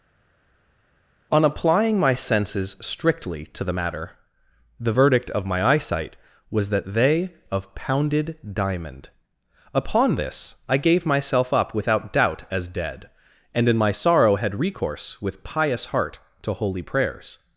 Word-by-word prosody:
On 155 0 +6
applying 180 +8 +3
my 135 -5 +4
senses 100 -5 0
strictly 90 - -2
to - - -5
the 90 -2 -3
matter, 85 -1 -4 0.7
the 115 -2 0
verdict 130 0 +4
of 100 -2 -3
my 90 -1 0
eyesight 130 - +1 0.3
was 105 -2 0
that 100 -1 -2
they 155 - +3 0.2
of 95 0 -4
pounded 150 +3 -1 0.2
diamond. 90 -9 -4 0.6
Upon - - +2
this - - -5
I 130 - +4
gave 165 +4 +3
myself 140 -3 +2
up - - +1
without - - 0
doubt - - +2
as 90 -2 -3
dead, 90 - -7 0.5
and 120 0 +2
in 115 - +5
my 105 -2 +3
sorrow 110 - +5
had 100 -1 -3
recourse 185 - -4
with 95 -1 -6
pious 155 -7 -1
heart - - -2 0.2
to - - -2
holy 95 -4 -4
prayers. 85 - -3
115 Hz, 140 wpm, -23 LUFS, 95-150 Hz, 0.7 s, On